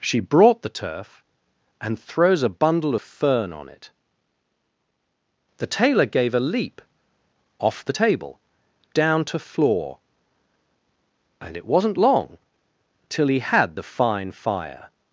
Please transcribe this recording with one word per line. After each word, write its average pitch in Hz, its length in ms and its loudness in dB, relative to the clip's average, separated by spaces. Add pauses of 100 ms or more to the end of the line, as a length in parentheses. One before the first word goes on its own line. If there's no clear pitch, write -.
She - 180 -2
brought 190 440 4
the 110 60 -8
turf, - 540 -12 (560)
and 110 180 -4
throws 170 460 2
a 117 60 2
bundle 156 460 0
of 110 80 -2
fern 120 520 -2
on 73 160 -14
it. - 220 -20 (1700)
The 131 80 -4
tailor 214 400 2
gave 123 280 0
a 123 60 2
leap 175 400 -4 (800)
off - 260 -2
the - 80 -4
table 104 480 -2 (540)
down 160 320 2
to 160 140 -6
floor, 92 600 -2 (1400)
and 85 160 -14
it 87 80 -12
wasn't 185 320 0
long 208 400 0 (720)
till 151 180 0
he 135 120 2
had 120 400 0
the 87 60 -10
fine 101 500 -2
fire. 82 580 -8 (240)